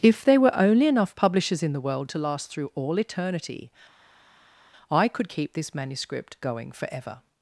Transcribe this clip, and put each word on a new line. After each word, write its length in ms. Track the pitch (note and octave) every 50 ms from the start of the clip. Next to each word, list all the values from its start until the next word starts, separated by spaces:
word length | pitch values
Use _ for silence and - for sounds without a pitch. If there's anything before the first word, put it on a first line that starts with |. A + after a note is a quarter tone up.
If 240 | - A3+ A3 - -
there 160 | C#4 C4+ C4+
were 140 | C4 B3 -
only 320 | - F#3+ G3+ A3 A#3+ C#4+
enough 280 | D#4 C#4 A#3+ G3 - -
publishers 480 | - - F#3+ F3+ F#3+ - - F#3+ D3 E3+
in 100 | D3+ C#3+
the 80 | C#3+
world 280 | B2+ C#3 C3+ C3 C#3 C3+
to 100 | - D#3+
last 300 | D3+ D3 D3 C#3 - -
through 220 | - D#3 C#3+ - _
all 240 | D3 C3+ C#3 E3 G3
eternity, 720 | G#3+ - - F#3 F3+ F#3 F3+ D#3+ - - - - - A#2 _ _ - _ _ _ _ _ _ _ _ _ _ _ _ _ _ _ _ _ _ - _ _
I 180 | D3+ D#3 G3+ A#3+
could 220 | - - E3+ -
keep 240 | - - D3 -
this 200 | _ D#3+ D#3 -
manuscript 680 | - D3 C3+ C3+ C3+ B2+ - - - B2+ - _ - _
going 320 | - C3 A#2 A#2 A#2 B2+
forever." 500 | B2+ - - - - C3+ - A2+ - A#2+ _ _ _ _